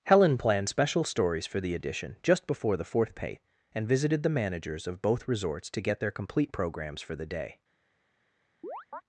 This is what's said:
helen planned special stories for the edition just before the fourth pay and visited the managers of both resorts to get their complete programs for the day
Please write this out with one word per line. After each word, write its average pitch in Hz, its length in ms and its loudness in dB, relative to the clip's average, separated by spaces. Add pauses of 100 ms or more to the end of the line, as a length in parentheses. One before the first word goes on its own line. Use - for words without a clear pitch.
helen 185 340 8
planned 101 320 2
special 143 360 2
stories 87 420 0
for - 160 -4
the 90 140 -2
edition 73 480 -6
just - 240 4
before 110 300 0
the 82 80 -6
fourth - 300 0
pay 62 240 -8 (340)
and 110 140 -4
visited 147 360 2
the 165 60 2
managers 90 580 -2
of 90 140 -6
both 113 260 0
resorts 95 420 -2
to - 120 -6
get 104 200 -2
their 107 120 -2
complete - 440 -2
programs 78 480 -4
for - 140 -10
the 78 120 -8
day 78 320 -8 (1500)